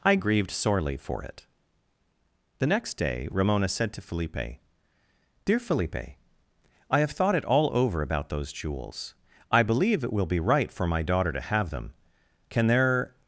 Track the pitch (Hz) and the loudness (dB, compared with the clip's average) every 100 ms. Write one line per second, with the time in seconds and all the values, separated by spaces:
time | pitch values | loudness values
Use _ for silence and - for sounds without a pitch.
0 | 98 98 98 107 98 - 113 101 76 69 | 2 2 2 2 0 -2 0 2 0 -4
1 | - 58 - - _ _ _ _ _ _ | -6 -8 -8 -14 _ _ _ _ _ _
2 | _ _ _ _ _ _ 135 180 - - | _ _ _ _ _ _ 0 0 -4 -4
3 | 73 62 69 95 98 104 95 - 113 - | -2 -2 -4 0 2 2 0 -2 -4 -6
4 | - 85 85 - 57 62 _ _ _ _ | -8 -6 -4 -6 -8 -10 _ _ _ _
5 | _ _ _ _ - 240 - 143 82 62 | _ _ _ _ 0 0 0 -2 0 -4
6 | 58 - _ _ _ _ _ _ _ 143 | -8 -16 _ _ _ _ _ _ _ 0
7 | 147 - 190 185 - 139 156 120 127 85 | 0 0 0 2 2 2 4 2 2 0
8 | 73 76 73 73 71 - 78 69 55 - | 0 -2 -2 -6 -6 -6 -6 -6 -8 -12
9 | - _ _ _ _ 117 113 117 208 202 | -16 _ _ _ _ 2 4 2 2 0
10 | 123 104 87 87 87 143 101 - 87 82 | 0 -2 0 0 2 2 0 -2 0 0
11 | 82 92 90 67 - 107 90 65 55 - | 0 0 0 -2 -2 -2 -2 -6 -10 -14
12 | _ _ _ _ _ 120 113 120 131 127 | _ _ _ _ _ 2 4 4 4 0
13 | 120 _ | -2 _